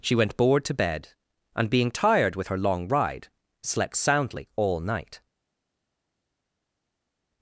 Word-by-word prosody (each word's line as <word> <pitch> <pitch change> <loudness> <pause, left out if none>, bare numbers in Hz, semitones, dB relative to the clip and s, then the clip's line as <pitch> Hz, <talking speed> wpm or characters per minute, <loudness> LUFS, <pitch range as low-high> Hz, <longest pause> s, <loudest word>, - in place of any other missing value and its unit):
She 125 - +1
went 115 -3 +2
bored 135 +3 +4
to 155 - -2
bed 85 - -2 0.5
and 115 -1 0
being 120 0 +2
tired 210 - +3
with 95 0 -6
her 95 - -3
long 95 -2 -1
ride - - -1 0.3
slept - - -2
soundly 145 -4 +1
all 95 -5 0
night. 110 +7 -6
115 Hz, 130 wpm, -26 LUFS, 95-130 Hz, 0.5 s, bored